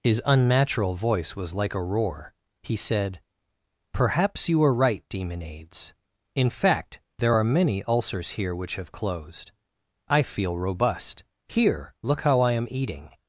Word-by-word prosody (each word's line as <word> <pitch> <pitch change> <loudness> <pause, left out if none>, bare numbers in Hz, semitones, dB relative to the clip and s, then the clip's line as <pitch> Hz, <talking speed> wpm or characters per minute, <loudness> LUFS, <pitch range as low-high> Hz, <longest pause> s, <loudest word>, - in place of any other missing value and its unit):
His 115 -1 +3
unnatural 130 -7 +4
voice 110 +4 -1
was 90 -4 -6
like 100 +1 -2
a 95 - -2
roar; 95 -5 -3 0.3
he 115 - -3
said: 100 -4 +1 0.7
"Perhaps 185 +2 +1
you 160 -2 +4
are 145 -3 +6
right, 125 -4 +2
Demonades. 85 -4 -6 0.4
In 130 -2 +3
fact - - +1 0.2
there 115 -1 +4
are 110 -1 +4
many 125 - +2
ulcers 115 -7 0
here 90 -4 -3
which 90 0 -4
have 90 -4 -10
closed. 85 -6 -7 0.6
I 145 +1 +5
feel 95 -9 -3
robust. 90 +1 -1 0.2
Here! - - +1
look 145 +1 -1
how 135 -4 +4
I 125 -1 +4
am 120 0 -1
eating!" 100 - -6
110 Hz, 150 wpm, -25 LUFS, 90-125 Hz, 0.7 s, are